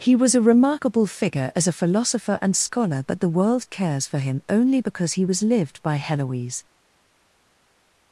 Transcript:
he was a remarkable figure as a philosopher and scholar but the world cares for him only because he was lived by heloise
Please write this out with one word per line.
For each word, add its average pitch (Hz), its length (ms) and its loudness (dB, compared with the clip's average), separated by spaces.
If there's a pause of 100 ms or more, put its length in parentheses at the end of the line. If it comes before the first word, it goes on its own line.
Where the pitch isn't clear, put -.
he 254 140 4
was 240 180 2
a 247 80 4
remarkable 233 640 4
figure 147 500 -4
as 175 120 0
a 175 40 2
philosopher 202 720 -2
and 190 140 0
scholar 160 500 -2
but - 140 -6
the 180 100 0
world 202 400 0
cares 156 380 -4
for 151 100 -6
him 135 320 -4
only 247 320 2
because 180 320 -4
he 185 140 0
was 185 180 -2
lived 214 400 -2
by 151 140 -2
heloise 131 680 -4 (1500)